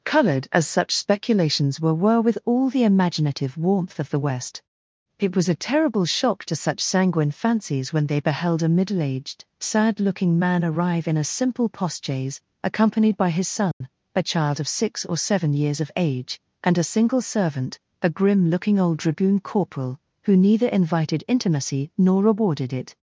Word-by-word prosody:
Colored 145 - +2
as 165 -4 +3
such 180 0 0
speculations 170 - +1
were 160 0 +2
were 215 +8 +3
with 230 -2 +1
all 250 +3 +2
the 260 -1 +1
imaginative 155 - +1
warmth 185 +2 -1
of 150 - -4
the 150 - -1
west, 135 -3 -5 0.6
it 200 -2 -1
was 185 -2 +2
a 175 - +2
terrible 235 - +1
shock 220 - 0
to 165 - -4
such 155 0 -3
sanguine 180 -5 +2
fancies 160 - -2
when 155 -2 +1
they 145 -1 0
beheld 165 +3 -1
a 165 - +2
middle 185 +3 +1
aged, 135 -2 -5
sad 215 -1 +1
looking 185 -4 +1
man 180 -1 +1
arrive 170 0 -1
in 160 -1 +1
a 150 - 0
simple 245 - -1
postchaise, 140 -8 -5 0.2
accompanied 220 +2 +2
by 190 -2 +1
his 180 +2 -1
son, 170 - -3 0.3
a 185 - +1
child 150 -3 -1
of 150 - -4
six 220 - -2
or 170 - -4
seven 160 -2 0
years 145 +1 -1
of 155 -2 -4
age, 140 -7 -3 0.2
and 175 -1 +3
a - - +2
single 230 - +1
servant, 160 - -3 0.2
a 180 - +3
grim 195 +1 +3
looking 200 +4 +1
old 170 -4 +2
dragoon 190 +6 +1
corporal, 145 - -4 0.2
who 205 -2 +4
neither 215 +6 +5
invited 165 -4 0
intimacy 150 - -1
nor 190 -1 +4
rewarded 195 - +1
it. 130 -1 -7
175 Hz, 175 wpm, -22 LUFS, 150-205 Hz, 0.6 s, neither